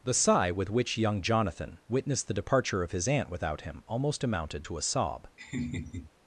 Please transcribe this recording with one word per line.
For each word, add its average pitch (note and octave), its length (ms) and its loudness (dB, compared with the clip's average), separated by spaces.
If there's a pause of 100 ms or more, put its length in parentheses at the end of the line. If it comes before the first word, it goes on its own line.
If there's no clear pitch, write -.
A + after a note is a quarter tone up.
The B2 120 0
sigh D3 340 6
with F#2 220 0
which A#2+ 260 2
young G#2 240 2
Jonathan G2 680 0
witnessed C3 400 0
the - 60 -2
departure G#2 480 2
of F2 80 -2
his F#2 180 -2
aunt C3+ 220 2
without D#2+ 320 -4
him D2 260 -10
almost C#3 360 -2
amounted E2 420 -2
to E2+ 140 -6
a D2+ 40 -4
sob. E2+ 460 -2 (1000)